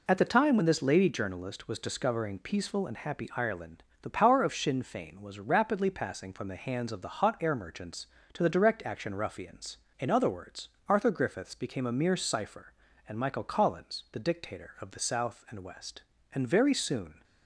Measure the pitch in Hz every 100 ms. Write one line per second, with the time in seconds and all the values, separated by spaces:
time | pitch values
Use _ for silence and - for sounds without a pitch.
0 | - 185 - 233 294 226 165 156 131 165
1 | 185 127 101 90 92 - - 110 120 -
2 | 131 117 107 98 - 202 190 202 175 107
3 | 151 - 113 - 117 90 82 82 _ _
4 | - - 220 269 175 - 160 131 117 101
5 | 78 90 104 101 101 185 214 196 196 -
6 | 98 - 95 - 101 92 - 123 117 104
7 | 90 - 202 220 160 135 85 - 87 -
8 | - _ _ - 170 180 214 220 117 104
9 | 110 98 104 - 87 - - - _ _
10 | 131 233 202 90 - - - _ - 208
11 | 240 170 123 - 92 - 120 139 123 123
12 | 170 180 - 117 101 - - _ _ _
13 | - 110 135 123 104 - 190 85 - -
14 | - 123 110 165 - 92 85 - 98 -
15 | - 120 120 - - 104 90 - - -
16 | _ _ _ 139 123 185 285 269 - 131
17 | 82 - _ _